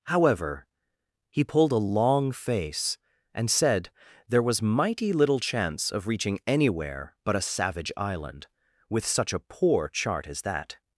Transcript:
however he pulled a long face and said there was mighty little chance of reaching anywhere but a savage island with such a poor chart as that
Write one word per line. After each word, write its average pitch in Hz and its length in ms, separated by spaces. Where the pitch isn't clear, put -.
however 95 600
he 147 140
pulled 151 280
a 107 160
long 127 460
face 98 680
and 117 160
said 107 400
there 120 140
was 117 200
mighty 175 520
little 143 260
chance 90 520
of 101 160
reaching 101 400
anywhere 80 760
but 104 120
a 98 80
savage 92 520
island 76 520
with 110 160
such - 280
a 90 60
poor 120 480
chart 82 400
as 73 140
that 82 380